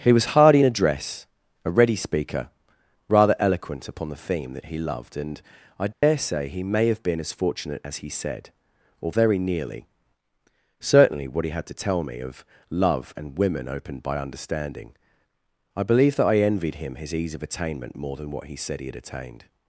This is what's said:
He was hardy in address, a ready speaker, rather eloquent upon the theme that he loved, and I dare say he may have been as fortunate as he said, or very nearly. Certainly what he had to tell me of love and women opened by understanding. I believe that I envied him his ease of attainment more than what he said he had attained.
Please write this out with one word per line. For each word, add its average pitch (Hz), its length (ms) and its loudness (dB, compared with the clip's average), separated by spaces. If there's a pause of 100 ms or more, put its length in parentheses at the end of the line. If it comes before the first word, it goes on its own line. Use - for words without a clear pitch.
He 120 100 8
was 117 200 4
hardy 151 280 10
in 139 60 6
address, 90 600 0 (380)
a 87 60 -2
ready 117 260 4
speaker, 73 540 -4 (580)
rather 104 280 6
eloquent 87 520 -2
upon 78 200 -8
the 71 140 -10
theme 71 300 -4
that 67 140 -12
he 80 120 -6
loved, 67 380 -6
and 73 240 -6 (360)
I 101 120 -2
dare 151 280 2
say 73 300 -4
he 82 160 -6
may 107 240 2
have 113 160 0
been 85 160 0
as 80 140 -8
fortunate 76 500 -4
as 71 140 -10
he 76 140 -10
said, - 400 -8 (500)
or 82 100 -4
very 110 300 2
nearly. 73 480 -4 (920)
Certainly 76 480 6
what 78 160 -2
he 78 60 -4
had 80 160 -6
to - 60 -16
tell 92 300 -2
me 60 160 -8
of 64 260 -12 (240)
love 82 460 0
and 73 220 -10
women 78 320 -2
opened 67 340 -8
by 71 160 -4
understanding. 67 800 -8 (800)
I 98 60 -4
believe 127 340 4
that 113 100 2
I 107 140 4
envied 95 340 0
him 73 200 -10
his 73 200 -10
ease 82 180 -4
of 73 100 -10
attainment 73 520 -8
more 69 220 -8
than 76 160 -10
what 69 140 -10
he 73 100 -12
said 69 240 -8
he 67 60 -10
had 64 100 -10
attained. 62 480 -14 (240)